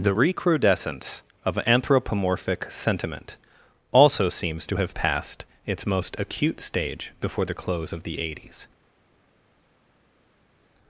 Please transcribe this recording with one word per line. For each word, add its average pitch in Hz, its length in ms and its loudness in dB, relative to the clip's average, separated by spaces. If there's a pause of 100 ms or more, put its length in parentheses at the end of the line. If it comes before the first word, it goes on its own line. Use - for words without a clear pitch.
The 98 140 2
recrudescence 110 1080 2 (220)
of 92 220 0
anthropomorphic 101 1040 2
sentiment - 640 -4 (560)
also 127 380 6
seems 80 380 -2
to 101 100 0
have 92 200 -2
passed - 520 -2 (240)
its 95 180 -4
most 92 320 -2
acute - 420 -4
stage 73 600 -4
before 98 260 -2
the 90 80 -6
close 85 380 -4
of 82 100 -8
the 80 160 -8
eighties. - 480 -10 (2250)